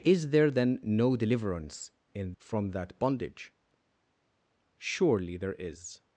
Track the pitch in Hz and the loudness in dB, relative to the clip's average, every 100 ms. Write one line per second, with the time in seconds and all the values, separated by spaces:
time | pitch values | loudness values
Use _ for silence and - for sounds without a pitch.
0 | 156 185 151 151 151 127 123 127 110 107 | 4 2 4 4 4 4 2 0 0 2
1 | 123 127 110 120 107 85 76 - - _ | 4 2 2 0 0 -6 -8 -14 -18 _
2 | _ 101 92 87 - 110 101 92 87 - | _ -10 -8 -10 -6 -4 -2 -4 -8 -4
3 | 131 131 87 - - _ _ _ _ _ | -2 -2 -6 -10 -20 _ _ _ _ _
4 | _ _ _ _ _ _ _ _ - - | _ _ _ _ _ _ _ _ -10 0
5 | 180 107 87 87 95 95 90 82 - - | 2 2 -2 -6 -8 -6 -10 -12 -18 -20
6 | _ | _